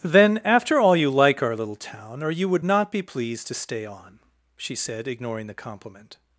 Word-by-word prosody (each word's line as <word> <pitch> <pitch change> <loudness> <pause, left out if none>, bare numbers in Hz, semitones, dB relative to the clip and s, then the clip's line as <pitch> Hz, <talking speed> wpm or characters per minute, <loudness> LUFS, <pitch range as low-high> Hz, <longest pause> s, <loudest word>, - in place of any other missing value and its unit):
"Then 205 +4 +6
after 245 +7 +3
all 190 -6 +6
you 150 -4 +2
like 140 0 +4
our 115 - -1
little 110 -2 -7
town, 110 +6 -13
or 155 - -2
you 185 +4 -2
would 175 -2 0
not 205 +2 +2
be 205 -2 -4
pleased 120 - -7
to - - -8
stay 110 - -6
on," 95 -1 -18 0.4
she - - -8
said, 110 +2 -5
ignoring 115 -4 -8
the 105 - -14
compliment. 105 -2 -17
130 Hz, 205 wpm, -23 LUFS, -, 0.4 s, Then